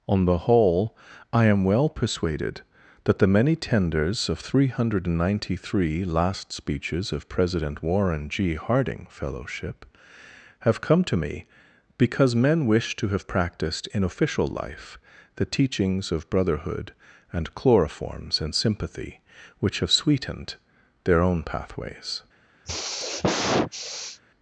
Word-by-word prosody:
On 95 -3 +3
the 90 -1 +3
whole 110 -2 +4 0.4
I 115 -1 +5
am 100 -3 +5
well 105 +10 +4
persuaded 105 - -3 0.4
that - - +2
the 105 - +6
many 110 +12 +5
tenders 95 - 0
of - - -2
three 135 +1 +3
hundred 115 -7 -1
ninety 90 +2 -1
three 90 -2 -1
Last 85 +2 -1
Speeches 70 -2 -4
of - - -7
President 85 -5 -1
Warren 85 -3 0
G. 85 +1 -1
Harding 120 - -1
fellowship - - -9 0.8
have 115 - +2
come 160 +4 +5
to 180 - -1
me 75 -4 -5 0.5
because 125 +1 +4
men 145 +6 +4
wish 110 0 +2
to 110 - -3
have 95 -2 -3
practiced 85 -3 -2
in 100 - -2
official 90 - 0
life - - -9 0.4
the - - -1
teachings 100 -9 0
of 80 -1 -4
brotherhood 95 -2 -1 0.4
and 80 -3 -5
chloroforms - - +2
and 80 -1 -5
sympathy 105 -4 -2 0.4
which - - -1
have - - -1
sweetened 145 -3 +2 0.5
their 85 -3 +5
own 90 -3 +2
pathways. - - -8
95 Hz, 125 wpm, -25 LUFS, 85-115 Hz, 0.8 s, the